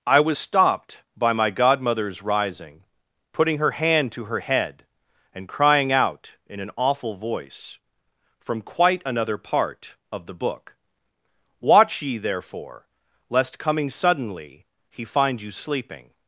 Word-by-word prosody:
I 140 - +8
was 150 -1 +1
stopped - - +1
by 115 -1 +2
my 110 -1 +1
godmother's 120 -4 +1
rising, 100 -7 -4 0.5
putting 160 -1 +1
her 150 - +2
hand 155 -6 +2
to 115 -2 -10
her - - -4
head, - - -2 0.5
and 95 0 -12
crying 145 +1 +4
out 135 0 +1
in 100 - -12
an 100 +1 -8
awful 125 -3 -1
voice 100 - -8 0.6
from 115 -2 -6
quite 180 - +2
another 115 -5 -2
part - - -4 0.2
of 85 - -9
the 95 - -12
book, 85 - -6 0.8
"'Watch - - +6
ye, 130 -5 -4
therefore, - - -8 0.4
lest 130 +1 0
coming 155 -2 -1
suddenly 125 - -2 0.2
he 115 - -10
find 135 0 0
you 105 0 -11
sleeping. 100 - -7
120 Hz, 135 wpm, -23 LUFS, 105-140 Hz, 0.8 s, I